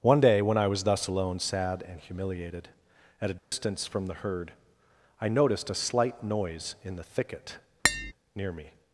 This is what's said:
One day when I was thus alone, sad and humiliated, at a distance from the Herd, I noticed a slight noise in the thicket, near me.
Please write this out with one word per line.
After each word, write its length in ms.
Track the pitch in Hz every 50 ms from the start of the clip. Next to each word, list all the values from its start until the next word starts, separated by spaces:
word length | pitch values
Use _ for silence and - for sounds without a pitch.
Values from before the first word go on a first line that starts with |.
One 180 | - 120 143 147
day 220 | 135 123 107 101
when 160 | 101 107 110
I 80 | 107 104
was 180 | 101 101 95 95
thus 220 | 104 101 95 -
alone, 320 | - 92 95 95 92 90
sad 460 | 90 - - - 95 92 92 92 90 -
and 120 | 95 90 78
humiliated, 680 | - - 92 90 95 95 92 87 85 85 85 85 85 - _ _ _ _ _ _ - - _ _
at 80 | 107 101
a 60 | 92
distance 500 | 90 _ _ - - - 107 98 - -
from 220 | - - 104 95
the 80 | 92 92
Herd, 360 | - - 104 92 90 87 80 - _ _ _ _ _ _ _ _ _ _ _ _ _
I 80 | 113
noticed 420 | 107 110 135 147 131 104 - - -
a 60 | 98
slight 480 | - - - - 120 120 123 - - -
noise 500 | 104 107 107 98 85 80 80 - - - - -
in 120 | 95 95
the 80 | 87 82
thicket, 560 | - - - 127 - - - - - - - _ _ _ _ _ - - - - 1047 - _ _ _ _
near 160 | 101 98 95
me. 240 | 85 80 76 - - _ _ _